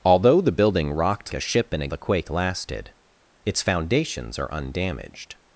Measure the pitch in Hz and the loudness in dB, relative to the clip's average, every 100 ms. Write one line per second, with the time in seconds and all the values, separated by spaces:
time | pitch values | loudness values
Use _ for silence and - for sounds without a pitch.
0 | 90 90 117 170 165 90 107 90 73 76 | 6 6 8 6 4 4 2 4 0 0
1 | 87 101 - 67 - 117 - 78 71 78 | 0 -2 -6 -8 -2 -2 -2 -4 -4 -6
2 | - 95 - 80 92 92 - 52 - _ | -2 -2 0 -2 -2 -4 -8 -10 -10 _
3 | _ _ _ _ - - - 87 82 131 | _ _ _ _ -4 -2 0 0 2 0
4 | 160 - 57 - 67 78 67 73 92 67 | 0 -6 -8 -6 -6 -4 -4 -4 -4 -6
5 | - - - - _ | -10 -16 -18 -20 _